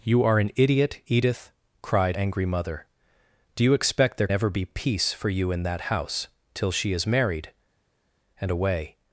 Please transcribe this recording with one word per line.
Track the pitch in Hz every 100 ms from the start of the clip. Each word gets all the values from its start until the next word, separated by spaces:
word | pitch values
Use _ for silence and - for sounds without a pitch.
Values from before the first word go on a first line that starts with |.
"You | 110 120
are | 113 110
an | 104
idiot, | - 135 135 143 -
Edith," | - 120 123 120 - _ _ _
cried | - 104 92
angry | 95 98 95
mother. | 92 90 85 78 - _ _ _ _ _ _ -
"Do |
you | 123
expect | 139 - - 127 -
there | 104
ever | 98 107
be | 95 90
peace | - 139 101 -
for | - 107
you | 95 90
in | 90
that | 87 87
house, | - 101 73 - - _ _
till | - 98
she | - 104
is | 90 107
married, | 123 117 80 - _ _ _ _ _ _ _ _ _
and | 98
away?" | 87 98 87 78 _ _